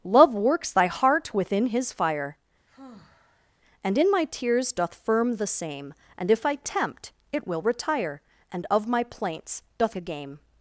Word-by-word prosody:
Love 250 - +9
works 255 +11 +1
thy 185 -1 +5
heart 265 - +2
within 200 +2 0
his 250 +1 -2
fire, 150 -4 -2 1.5
And 195 +6 0
in 360 +6 +5
my 370 -5 +3
tears 250 -2 -1
doth 175 -4 -3
firm 230 +1 +1
the 210 -1 -3
same; 140 -6 -6 0.2
And 180 +4 -2
if 225 +5 +3
I 285 - +1
tempt, 390 +8 -4 0.2
it 295 -5 -4
will 165 -3 -3
retire, 235 - -2 0.3
And 180 -1 -7
of 210 +2 +2
my 240 0 +1
plaints 195 -8 -7 0.2
doth 225 -2 0
a 185 - -6
game. 145 -4 -10
220 Hz, 165 wpm, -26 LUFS, 175-250 Hz, 1.5 s, Love